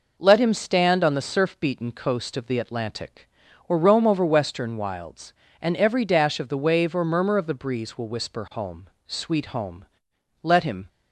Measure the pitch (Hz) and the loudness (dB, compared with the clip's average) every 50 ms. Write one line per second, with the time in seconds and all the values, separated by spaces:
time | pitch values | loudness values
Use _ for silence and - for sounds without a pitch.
0 | _ _ _ _ 160 190 208 220 247 226 214 - - - - 180 180 175 180 185 | _ _ _ _ 6 6 8 8 6 2 2 0 -2 0 2 2 4 4 4 4
1 | 180 156 143 139 131 - - 190 190 180 - _ - 143 127 _ 120 120 - - | 2 2 2 0 -6 -2 0 0 0 0 -2 _ -4 -4 -2 _ -6 -8 -8 -4
2 | - 147 123 120 - - - 139 117 - 127 120 113 - 120 120 113 107 - - | -4 -2 -2 -2 -4 -8 -10 -10 -6 -4 -4 -4 -4 -6 -6 -6 -6 -6 -8 -10
3 | 78 - _ - _ _ _ _ _ _ - _ _ - 175 160 160 196 208 233 | -14 -14 _ -20 _ _ _ _ _ _ -20 _ _ -2 0 4 6 6 6 6
4 | 226 220 202 180 185 160 156 151 143 - - - 123 113 117 110 104 98 92 87 | 4 2 2 2 2 4 4 2 2 0 -6 -8 -8 -6 -6 -6 -6 -6 -6 -8
5 | 85 78 - - - - _ _ _ _ _ _ - 165 175 - 196 214 220 262 | -12 -14 -16 -18 -20 -20 _ _ _ _ _ _ -6 -4 0 2 0 2 2 0
6 | 233 175 190 160 151 151 - - 143 117 143 139 139 160 165 170 170 165 170 175 | 0 2 2 2 2 2 -2 -4 -6 -6 -6 -2 0 2 2 2 2 0 -2 -2
7 | 170 160 165 175 185 202 208 202 170 160 147 127 - 135 127 117 113 - - - | -2 0 0 0 0 0 0 -2 -2 -4 -8 -6 -4 -4 -4 -4 -6 -8 -8 -10
8 | 117 107 117 117 - - - 117 101 - - 117 104 92 85 82 95 - _ _ | -8 -6 -6 -8 -8 -8 -8 -10 -10 -8 -8 -8 -8 -8 -10 -14 -18 -20 _ _
9 | _ _ - - - - 165 151 135 - - 120 104 95 85 87 101 _ _ _ | _ _ -12 -10 -6 -2 -4 -4 -4 -4 -6 -6 -6 -6 -10 -14 -20 _ _ _
10 | _ _ _ _ _ _ _ _ - 160 170 180 170 151 101 92 98 - _ _ | _ _ _ _ _ _ _ _ 0 2 2 2 2 0 -8 -8 -12 -14 _ _
11 | _ _ | _ _